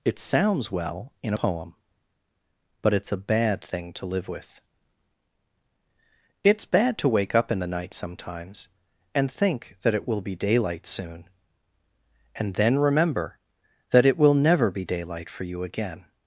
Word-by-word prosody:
It - - 0
sounds 190 - +3
well 90 - -6
in 110 -4 -3
poem, 85 -7 -3 1.1
but 105 -1 +3
it's 100 0 0
a 100 -1 -4
bad 110 -2 +1
thing 85 -1 -8
to 95 - -7
live 95 0 -4
with. - - -11 1.8
It's 210 +2 +5
bad 220 +6 +3
to 140 - +3
wake 105 -3 0
up 115 0 +3
in 110 - 0
the 90 - -4
night 90 +1 -6
sometimes 90 +2 -5 0.4
and 135 -1 +1
think 130 - -2
that 115 - +3
it 105 - -3
will 110 -3 -1
be 95 0 -7
daylight 100 -3 0
soon 85 -2 0 1.1
and 100 -4 -4
then 115 +7 +3
remember 145 - +1 0.5
that 125 +1 +8
it 135 - +4
will 150 -2 +7
never 155 +5 +4
be 95 - -6
daylight 85 -2 -6
for - - -9
you 90 0 -7
again! 90 -1 -6
100 Hz, 155 wpm, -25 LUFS, 90-130 Hz, 1.8 s, that